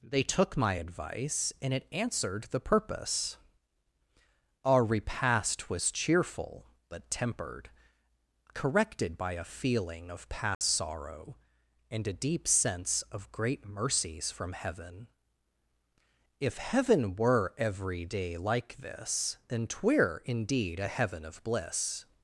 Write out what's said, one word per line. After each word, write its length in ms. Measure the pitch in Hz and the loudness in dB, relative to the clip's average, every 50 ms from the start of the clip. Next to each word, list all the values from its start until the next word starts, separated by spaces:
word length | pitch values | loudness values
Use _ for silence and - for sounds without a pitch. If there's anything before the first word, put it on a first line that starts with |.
| - | -8
They 200 | 117 131 139 139 | 2 2 2 2
took 340 | - - - 196 - - | 4 4 4 4 4 4
my 180 | 147 117 101 92 | 2 2 2 2
advice, 760 | 87 85 87 87 80 76 78 - - 131 151 - - - - - _ | 0 -4 -6 -8 -8 -8 -6 -4 -4 -4 -2 -2 -2 -2 -4 -4 _
and 120 | - 131 131 | -2 -2 -2
it 140 | 131 - _ | -2 -2 _
answered 540 | - 170 226 247 - - - 101 95 110 117 | -4 -4 -2 -2 0 -2 -2 -2 -2 -4 -4
the 140 | - - 127 | -2 -4 -2
purpose. 760 | - - 220 214 - - - - - - - - - - - - - _ _ _ _ _ _ _ _ _ _ _ _ _ _ _ _ _ _ _ _ _ _ _ - | 2 4 4 4 4 2 -8 -6 -4 -2 -2 -2 -2 -4 -8 -12 -20 _ _ _ _ _ _ _ _ _ _ _ _ _ _ _ _ _ _ _ _ _ _ _ 4
Our 200 | 135 135 127 117 | 6 6 6 6
repast 840 | 107 113 107 - - - - 135 127 120 110 - - - - - - | 6 2 2 2 -2 -2 2 4 4 4 4 2 0 -4 -4 -4 -4
was 220 | 95 87 - - | -2 0 0 -2
cheerful, 760 | - - - - 160 180 165 - - - 78 71 - - - - _ _ _ | -2 0 4 6 6 6 4 2 -2 -8 -8 -8 -10 -16 -18 -20 _ _ _
but 220 | _ 87 85 - _ | _ -14 -14 -8 _
tempered 600 | - - 123 117 107 - 85 64 60 64 - - - - _ _ _ _ _ _ _ _ _ _ _ _ _ - _ | -4 -2 -2 -2 -2 -4 -8 -8 -8 -12 -14 -18 -20 -20 _ _ _ _ _ _ _ _ _ _ _ _ _ -14 _
corrected 640 | - - 139 139 202 220 - - - 110 85 85 | -2 -2 2 4 2 2 2 0 -2 -2 -2 -2
by 160 | - 92 90 90 | -4 -4 -4 -2
a 100 | 85 82 | -4 -6
feeling 680 | - - - - 131 120 113 92 82 82 82 85 87 | -8 -10 -2 0 2 2 2 0 -2 -8 -10 -10 -10
of 180 | 87 87 - - | -10 -12 -8 -10
past 400 | - - - 104 98 - - - | -8 -2 0 -2 0 0 2 0
sorrow, 680 | - - 92 80 80 80 73 76 78 76 80 - - - _ _ _ _ _ _ _ _ _ _ | 2 0 0 -2 -4 -6 -8 -10 -10 -12 -12 -14 -16 -18 _ _ _ _ _ _ _ _ _ _
and 160 | 113 110 104 | -6 -2 -2
a 60 | 107 92 | -2 -4
deep 340 | - - 143 170 156 - | -2 -2 -2 -2 0 2
sense 540 | - - - - 117 92 90 92 - - - - | 2 4 4 4 2 0 -2 -2 -2 -2 -2 -2
of 280 | _ - 104 - - | _ -10 -10 -10 -10
great 340 | - - 110 120 143 - - | -4 -2 0 0 0 -2 -6
mercies 680 | 101 98 101 113 135 - - - 87 78 80 - - | -12 -6 -2 0 2 2 0 0 -2 -6 -6 -8 -8
from 220 | - - 90 90 90 | -6 -6 -6 -6 -6
Heaven. 540 | - - 92 85 90 85 87 87 95 120 - _ _ _ _ _ _ _ _ _ _ _ _ _ _ _ _ _ _ _ _ _ _ _ _ _ _ | -6 -6 -6 -6 -6 -12 -14 -14 -16 -16 -18 _ _ _ _ _ _ _ _ _ _ _ _ _ _ _ _ _ _ _ _ _ _ _ _ _ _
"If 180 | 143 123 - | -2 -2 -2
Heaven 580 | - - - - 254 254 - 226 160 117 98 90 | -2 -4 2 2 2 6 6 6 6 6 0 0
were 380 | 101 113 120 127 117 95 87 - | 2 4 6 6 4 4 0 -2
every 480 | - 113 110 98 98 95 92 90 87 85 | 0 0 0 0 -2 -4 -4 -4 -4 -4
day 320 | 85 - 98 92 87 85 | -4 -4 -4 -2 -2 -4
like 400 | 85 90 104 117 123 - - - | -4 0 0 0 0 -2 -6 -16
this, 600 | - 127 - - - - - - - - - - _ _ - | -12 -12 -12 -10 -8 -6 -4 -2 -2 -2 -4 -6 _ _ -4
Then 180 | 127 117 113 | -2 -2 -2
'twere 540 | - - - - 220 302 285 147 92 78 - - | -4 -4 0 2 4 6 6 4 4 2 -4 -4
indeed 540 | - 123 117 110 101 135 131 107 87 82 90 | -2 -2 -2 0 0 2 2 2 0 -2 -4
a 80 | 101 | -4
Heaven 380 | 98 - - 123 95 92 80 78 | -2 0 0 0 0 0 -8 -10
of 180 | 78 - - - | -12 -14 -8 -2
bliss." 600 | 90 87 85 82 - - - - - - - - _ _ _ | -2 -2 -2 -2 -4 -4 -4 -4 -4 -6 -8 -12 _ _ _